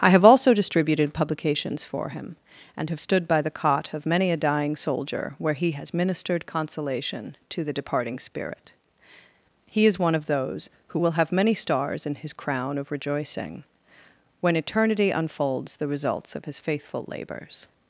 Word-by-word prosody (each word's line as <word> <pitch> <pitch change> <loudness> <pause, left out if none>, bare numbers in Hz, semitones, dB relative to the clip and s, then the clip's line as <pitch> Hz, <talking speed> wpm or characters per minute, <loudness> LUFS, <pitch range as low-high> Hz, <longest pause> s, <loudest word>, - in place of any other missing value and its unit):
I - - +9
have 190 +1 +8
also 250 +2 +10
distributed 155 -6 +2
publications 155 -1 -1
for - - -6
him, - - -11 0.4
and 155 - -5
have 165 -1 -1
stood 185 +1 +2
by 160 -2 +4
the 155 - -2
cot 145 0 0
of 155 0 -7
many 175 +3 +3
a 170 - +2
dying 150 -1 0
soldier 140 -1 -3
where 155 -1 0
he 170 +4 -1
has 140 +2 -9
ministered 175 -1 0
consolation 150 -4 -4
to - - -4
the - - -3
departing - - -3
spirit. - - -7 1.0
He 215 0 +4
is 210 -4 +5
one 170 -3 +2
of 155 -1 -1
those 140 -4 -1 0.2
who 165 - -3
will 170 0 +3
have 165 0 +1
many 200 +5 +4
stars 140 -6 0
in 145 -1 -3
his 155 +1 -5
crown 140 0 -4
of 140 +1 -7
rejoicing 145 +1 -4 0.8
when 175 -2 +3
eternity 210 +3 +2
unfolds 150 -4 -2
the 150 - -3
results 145 0 -2
of - - -8
his 150 - -3
faithful 150 -2 -5
labors. - - -8
155 Hz, 170 wpm, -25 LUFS, 145-175 Hz, 1.0 s, also